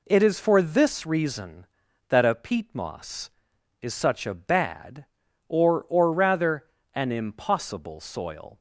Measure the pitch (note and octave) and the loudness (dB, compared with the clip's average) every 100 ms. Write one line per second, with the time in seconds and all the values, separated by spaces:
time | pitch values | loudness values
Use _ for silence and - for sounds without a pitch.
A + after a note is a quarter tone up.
0 | _ G3 G#3+ F#3 - G3 E3+ F3 D4 - | _ 4 4 2 4 4 4 2 2 0
1 | D#3+ D#3+ D3+ G#2+ F2+ D#2+ - _ _ _ | -4 -2 -2 -6 -12 -16 -20 _ _ _
2 | _ B2+ A#2+ A2 - A#3+ G#3 - E2 - | _ 4 4 0 -4 -6 -4 -10 -10 -12
3 | - - - _ _ _ _ _ A#2+ - | -16 -14 -16 _ _ _ _ _ -12 -2
4 | D3 A#2+ A2+ F2+ - F3+ A#2 E2 - B2+ | -2 -2 -8 -10 -2 0 0 -10 -18 -20
5 | - _ _ _ _ D#3+ E3+ E3 - F3 | -20 _ _ _ _ 2 4 2 0 2
6 | E3+ E3 F#3+ F#3 E3 D3+ _ _ _ - | 2 2 0 2 -2 -4 _ _ _ -6
7 | C3 A#2 A2 - - G3 - G2 D2+ D#2+ | -4 -4 -6 -8 -4 -4 -4 -12 -12 -16
8 | - - F2 D#2 - - | -12 -10 -8 -10 -16 -20